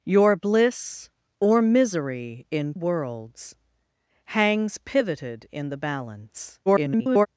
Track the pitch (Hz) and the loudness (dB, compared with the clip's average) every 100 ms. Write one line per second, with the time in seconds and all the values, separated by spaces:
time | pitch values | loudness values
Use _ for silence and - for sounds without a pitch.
0 | - 196 208 196 202 220 240 - - - | 2 4 4 4 2 2 2 0 -16 -16
1 | - _ _ _ 202 226 226 247 254 175 | -20 _ _ _ 2 4 4 4 4 0
2 | 139 127 120 117 - 156 147 147 170 170 | -4 -8 -10 -14 -6 -4 -4 -4 -4 -2
3 | 131 117 113 - - - _ _ _ _ | -4 -8 -14 -18 -20 -20 _ _ _ _
4 | _ _ - 220 208 214 214 - - 277 | _ _ -6 0 2 2 -2 -6 -2 -2
5 | 214 147 127 113 - 147 143 139 147 139 | 0 -6 -8 -12 -14 -10 -8 -6 -6 -6
6 | 120 104 107 - - _ 190 190 143 226 | -8 -14 -18 -18 -20 _ 2 2 2 0
7 | 254 240 208 | 2 2 2